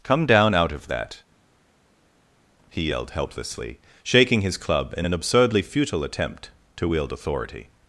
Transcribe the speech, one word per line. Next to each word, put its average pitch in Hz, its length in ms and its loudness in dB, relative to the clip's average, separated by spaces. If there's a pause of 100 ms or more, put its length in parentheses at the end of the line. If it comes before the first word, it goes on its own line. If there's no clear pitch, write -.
"Come 151 220 2
down 107 300 6
out 85 160 2
of 73 160 -12
that," 58 340 -8 (1500)
he 80 220 -2
yelled 60 220 -4
helplessly, - 680 -8 (240)
shaking 127 380 4
his 95 160 -2
club 71 400 -2
in 82 100 -2
an 87 100 0
absurdly 104 500 2
futile 92 400 -4
attempt - 480 -8 (240)
to 95 120 -4
wield 76 280 -2
authority. 64 580 -8 (180)